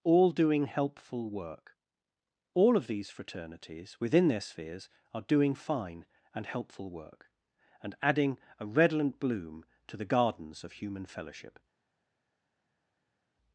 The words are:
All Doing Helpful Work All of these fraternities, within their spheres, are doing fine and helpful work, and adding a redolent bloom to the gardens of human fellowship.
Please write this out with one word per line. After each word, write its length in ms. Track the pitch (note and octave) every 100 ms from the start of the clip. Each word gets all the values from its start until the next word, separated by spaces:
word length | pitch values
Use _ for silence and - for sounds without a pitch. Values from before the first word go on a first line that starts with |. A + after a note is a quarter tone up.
All 280 | E3+ F3 F#3
Doing 340 | D#3+ D#3+ D3+
Helpful 640 | C#3 - C#3+ C#3+ - B2 A2
Work 460 | G2+ E2+ D2+ - _ _ _ _ _ _ _ _
All 200 | F3+ A3
of 120 | A3 A#2+
these 240 | G#2 G2
fraternities, 880 | - - F#2 E2 E2 - D#2+ - -
within 300 | A#2 D#3 F3+
their 120 | A2
spheres, 480 | - - D#2+ F2+ - _ _
are 80 | A#2
doing 320 | G#2 D3 C#3+
fine 540 | C3+ - C#3+ F#2 E2+ - _ _
and 140 | A2 G#2
helpful 420 | B2+ A2 - G2
work, 400 | E2+ D#2 - - _ _ _ _ _
and 100 | G#2+ -
adding 380 | C#3+ D3 C#3+ B2+ _ -
a 60 |
redolent 540 | G#2+ A#2+ E3 D#3 C#3+ -
bloom 440 | C3+ A2 E2 D#2 - _
to 120 | - G2+
the 80 |
gardens 580 | G#2 B2 A#2+ - D#2 D#2
of 100 | E2+
human 320 | - G#2 G2
fellowship. 560 | F#2 - D#2 - - - _ _ _ _ _ _ _ _ _ _ _ _ _ _ _ _ _ _ _